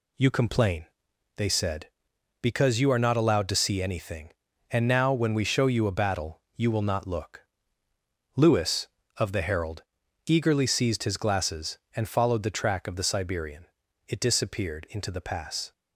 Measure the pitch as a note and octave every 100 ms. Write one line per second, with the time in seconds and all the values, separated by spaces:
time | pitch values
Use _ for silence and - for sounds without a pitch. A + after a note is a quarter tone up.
0 | _ - C3 - A#2 - A2 E2 - _
1 | _ _ _ - G2+ - F#2 D#2 - _
2 | _ _ _ _ B2 - C#3 A#2 C#3 A#2+
3 | A#2+ A#2 A2+ G#2+ G2 G2+ - G2 F#2 F2
4 | - D#2+ D#2 _ _ _ _ A#2 A#2+ B2+
5 | C3 C3 A2+ G#2+ G2+ - C3+ A#2+ G#2+ F#2
6 | G2+ F2 D#2+ - _ - A#2 A2 G#2 G2
7 | F#2 E2+ - - _ _ _ _ _ _
8 | _ _ _ - E3 G#2+ D#2+ - - _
9 | _ - G#2+ G2 D#2+ F#2 D#2+ D#2+ _ _
10 | _ _ - E3 D#3 C#3+ C3 - A#2+ G#2+
11 | A2 G2 A2 G2 - D#2 D#2 - _ -
12 | A2 - A#2+ A#2 G#2 - A2+ F#2+ - F#2
13 | F2+ G2+ F#2 F2+ D#2 D2+ F2 _ _ _
14 | - A#2 B2 - A2 - F2+ D2+ - G#2
15 | G2 F2+ - F#2 D2+ - - _ _